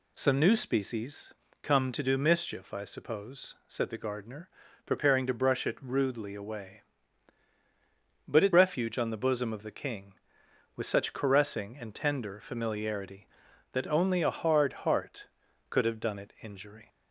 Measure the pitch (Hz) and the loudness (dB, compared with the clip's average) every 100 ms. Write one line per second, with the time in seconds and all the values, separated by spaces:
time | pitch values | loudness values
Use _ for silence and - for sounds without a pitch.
0 | _ - - 135 165 226 - 113 98 113 | _ 0 2 6 6 4 2 0 0 -6
1 | 127 - - - _ _ - 139 131 127 | -6 -10 -14 -18 _ _ 0 2 2 -2
2 | 131 135 147 170 - 98 - 101 101 - | 0 2 4 2 0 -8 -8 -8 -6 -8
3 | - 107 107 139 - - _ - 127 113 | -6 -6 -6 -10 -12 -14 _ -4 -4 -2
4 | 107 104 104 139 175 _ - - - 127 | -6 -6 -10 -14 -16 _ -20 -20 -2 2
5 | 147 131 127 120 131 127 127 - 131 135 | 4 4 2 2 2 2 -2 -4 -2 0
6 | 135 120 101 101 101 107 98 104 _ _ | 0 -2 -8 -8 -6 -8 -8 -18 _ _
7 | _ _ _ _ _ _ _ _ _ _ | _ _ _ _ _ _ _ _ _ _
8 | _ _ - 139 190 170 185 - 113 127 | _ _ 2 4 6 6 6 2 -2 -2
9 | 117 107 131 123 120 107 107 - 139 107 | -2 0 0 0 -2 -4 -8 -8 -8 -8
10 | 98 - _ _ _ _ _ - 117 - | -12 -20 _ _ _ _ _ -6 0 0
11 | - - 139 139 143 - 101 139 113 - | 0 -4 2 4 2 -2 -6 -10 -12 -4
12 | 147 143 107 104 - 120 117 107 107 104 | -4 -2 -6 -10 -8 -4 -2 -2 -2 -4
13 | 95 98 _ _ - _ _ 127 127 156 | -6 -14 _ _ -20 _ _ -4 0 0
14 | 190 185 151 - 165 156 143 - 165 117 | 2 2 0 0 2 4 2 0 0 0
15 | - - - _ _ _ _ - 113 110 | 0 -18 -20 _ _ _ _ 0 0 0
16 | 113 101 101 - 113 98 101 107 - _ | -4 -4 -10 -14 -14 -12 -14 -18 -20 _
17 | _ | _